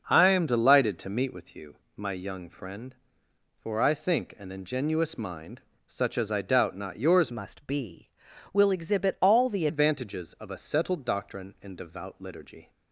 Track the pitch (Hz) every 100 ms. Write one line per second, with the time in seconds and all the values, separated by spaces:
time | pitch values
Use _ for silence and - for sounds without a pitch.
0 | - 139 185 190 156 117 120 143 117 87
1 | 95 107 131 92 - 80 76 - _ -
2 | 104 95 95 95 87 - 92 101 127 -
3 | _ _ _ _ _ _ 117 110 135 151
4 | - 147 90 - 95 95 92 127 151 156
5 | 160 - 101 82 80 117 _ _ _ -
6 | 123 - 104 104 98 131 107 95 98 90
7 | 139 185 160 117 98 - - 143 107 -
8 | _ _ - - - 202 202 190 165 196
9 | 190 - 190 226 254 202 151 143 151 147
10 | 107 95 85 - 98 95 - 147 170 175
11 | 120 101 - 98 95 - 101 90 85 90
12 | 92 - 95 82 73 85 - _ _